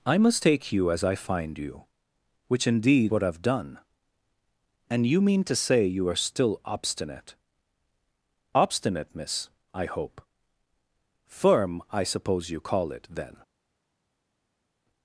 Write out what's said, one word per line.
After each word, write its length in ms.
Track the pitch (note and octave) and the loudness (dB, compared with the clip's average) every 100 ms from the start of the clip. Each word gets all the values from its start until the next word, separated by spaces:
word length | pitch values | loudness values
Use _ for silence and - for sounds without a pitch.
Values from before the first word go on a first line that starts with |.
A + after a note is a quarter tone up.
I 140 | - F3 | 2 4
must 260 | A3+ A#3 | 4 6
take 300 | E3+ D3 - | 4 2 0
you 200 | G2+ F2+ | 0 2
as 120 | E2+ | 2
I 120 | F#2+ | 0
find 420 | F#2+ - F2+ D#2+ D#2 | -2 -2 -4 -4 -8
you. 260 | D2 C#2+ _ _ _ _ _ _ _ | -10 -12 _ _ _ _ _ _ _
Which 200 | B2 C3 | 0 2
indeed 440 | A2+ A#2 C#3+ A2 | 2 4 4 4
what 140 | G#2+ | 0
I've 180 | F#2 E2+ | -2 -2
done. 380 | A2+ C3 C#2+ - _ _ _ _ _ _ _ _ _ _ _ | -2 -2 -6 -16 _ _ _ _ _ _ _ _ _ _ _
And 160 | A#2+ A#2+ | 0 2
you 160 | E3+ | 4
mean 220 | G3+ G3 | 4 2
to 120 | F#3 B2+ | 0 -4
say 300 | - B2+ G2 | 2 2 2
you 220 | F#2 F2+ | 0 -2
are 220 | F2 - | -2 -4
still 300 | - A#2+ F#2+ | 0 0 -2
obstinate?' 680 | - G#2 - - D#2+ C2+ - - _ _ _ _ _ _ _ _ _ _ _ | -8 -8 -6 -8 -10 -12 -18 -20 _ _ _ _ _ _ _ _ _ _ _
'Obstinate, 640 | C3 G3 - - F2 D2 | 2 2 0 -4 -4 -8
Miss, 340 | E2 D2+ - - _ _ | -12 -10 -10 -10 _ _
I 120 | F#2 | -8
hope.' 380 | F2 - - - _ _ _ _ _ _ _ _ _ _ | -6 -6 -8 -12 _ _ _ _ _ _ _ _ _ _
'Firm 560 | _ - G3 D#3 F#2 F2 - | _ 0 2 4 0 -6 -6
(I 140 | G#2 | -4
suppose 480 | F#2 G2+ - F#2 E2+ | -4 -4 -2 -2 -2
you 80 | D#2 | -10
call 320 | - G2 E2 | -4 -2 -2
it) 160 | B1 - | -8 -14
then? 280 | D#2+ C2 - _ _ _ _ _ _ _ _ _ _ _ _ _ _ _ _ | -12 -12 -18 _ _ _ _ _ _ _ _ _ _ _ _ _ _ _ _